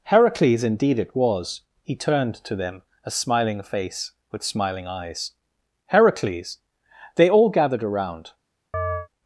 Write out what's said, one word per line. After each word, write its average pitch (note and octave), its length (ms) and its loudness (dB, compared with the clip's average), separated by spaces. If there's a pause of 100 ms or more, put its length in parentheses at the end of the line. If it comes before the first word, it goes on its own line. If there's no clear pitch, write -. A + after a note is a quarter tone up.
Heracles G3 600 4
indeed B2 340 0
it G2+ 180 -6
was! A2 460 -2 (220)
He C#3 140 -8
turned C3+ 380 -2 (100)
to A2 100 -6
them F#2 280 -8 (200)
a A#2 80 -10
smiling A2+ 520 -2
face - 500 -8 (180)
with - 140 -10
smiling F#2+ 420 -4
eyes. F2 460 -10 (540)
Heracles! B2 720 2 (580)
They E3+ 120 8
all G#3+ 200 6
gathered C3 340 0
around F#2+ 480 -6 (960)